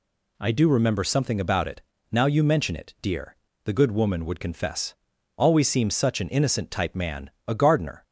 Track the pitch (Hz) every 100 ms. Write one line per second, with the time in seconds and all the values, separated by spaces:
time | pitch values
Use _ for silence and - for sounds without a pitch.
0 | _ _ _ _ 104 113 160 127 113 101
1 | 92 139 131 107 98 95 - - _ _
2 | _ 113 139 147 151 151 - 80 - _
3 | 101 80 65 _ _ _ - 104 139 104
4 | 107 87 80 87 87 82 71 - - _
5 | _ _ _ - 147 160 139 131 107 -
6 | 131 - 90 139 147 - 82 - 87 92
7 | 87 71 69 _ - 110 143 156 78 -
8 | _